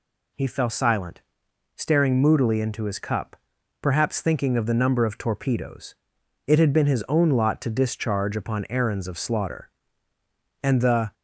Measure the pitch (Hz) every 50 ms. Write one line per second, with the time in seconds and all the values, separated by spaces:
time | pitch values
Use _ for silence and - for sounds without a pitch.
0 | _ _ _ _ _ _ _ - 135 127 - - 127 117 - - 135 120 113 104
1 | 90 85 - - _ _ _ _ _ _ _ _ _ _ _ - - - 156 143
2 | 143 135 127 127 139 151 156 143 131 113 110 110 110 110 104 - 110 104 95 -
3 | - - 131 101 - _ - _ _ _ _ _ _ _ _ _ - 147 131 151
4 | 151 - - - - 165 160 143 143 131 123 120 110 113 117 117 127 131 131 120
5 | 117 110 104 _ - 117 107 - - 135 120 95 73 - - - - - - _
6 | _ _ _ _ _ _ _ _ _ - 151 147 165 147 135 156 147 147 135 113
7 | 104 - 143 165 175 160 139 120 110 110 90 - - 120 107 123 131 127 - -
8 | - 120 101 98 98 107 101 107 - - 110 104 98 - 120 127 123 113 104 98
9 | 90 92 87 - - - 117 107 101 85 60 - - _ _ _ _ _ _ _
10 | _ _ _ _ _ _ _ _ _ _ _ _ - 139 135 123 120 123 120 117
11 | 113 104 _ _